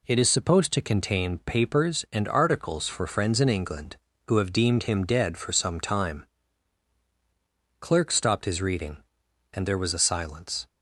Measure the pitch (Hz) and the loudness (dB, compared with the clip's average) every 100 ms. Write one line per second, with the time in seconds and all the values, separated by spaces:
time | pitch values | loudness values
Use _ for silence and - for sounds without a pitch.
0 | - 120 123 131 - 185 170 - - 104 | 0 2 4 2 4 4 4 -2 0 0
1 | - 95 90 87 - 117 117 143 170 156 | 2 -2 0 -4 -2 0 2 2 0 -4
2 | - 107 104 135 160 151 - 78 - - | -4 -4 0 2 2 0 -2 -6 -8 -6
3 | 90 - 104 110 135 101 90 76 73 - | -2 0 0 2 2 2 -4 -8 -10 -16
4 | _ _ - 110 92 101 117 120 - 101 | _ _ 0 2 2 2 4 2 2 0
5 | 90 123 98 82 - - 90 85 - 101 | 2 0 0 -4 -4 -2 -2 -6 -4 -2
6 | 90 76 - _ _ _ _ _ _ _ | -2 -6 -14 _ _ _ _ _ _ _
7 | _ _ _ _ _ _ _ _ - 170 | _ _ _ _ _ _ _ _ 2 2
8 | 170 - 120 101 - 87 95 90 76 73 | 2 0 2 0 -2 -2 -2 -2 -6 -10
9 | _ _ _ _ _ - 95 98 90 87 | _ _ _ _ _ -6 -2 -2 -2 0
10 | - 87 82 78 87 - - _ | 0 0 -6 -12 -10 -10 -10 _